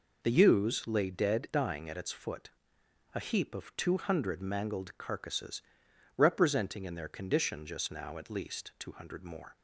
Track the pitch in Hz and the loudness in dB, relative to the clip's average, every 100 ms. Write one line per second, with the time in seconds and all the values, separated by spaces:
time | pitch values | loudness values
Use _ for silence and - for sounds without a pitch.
0 | _ _ 120 127 196 107 107 - - 110 | _ _ 2 8 8 8 4 -2 0 2
1 | 95 92 101 113 - 151 120 73 80 82 | 2 2 2 2 0 0 0 -4 -6 -6
2 | - - - 87 - _ _ _ _ _ | -8 -8 -6 -8 -10 _ _ _ _ _
3 | _ - - 214 147 98 - - - 180 | _ -6 0 0 0 -6 -8 -2 0 0
4 | - 185 101 82 95 101 107 101 95 - | 2 0 0 -2 -2 -2 -2 -4 -6 -10
5 | - 104 - - - - _ _ _ _ | -6 -6 -6 -8 -8 -12 _ _ _ _
6 | - - 151 - 160 135 95 104 92 85 | -16 4 4 6 4 4 0 -4 -6 -6
7 | 78 - 95 156 - 76 78 80 - 78 | -8 -6 0 2 0 -6 -8 -6 -6 -6
8 | 76 80 80 104 82 - - _ - - | -8 -10 -6 -6 -6 -10 -12 _ -12 -10
9 | 85 82 90 82 - - | -12 -10 -10 -10 -12 -18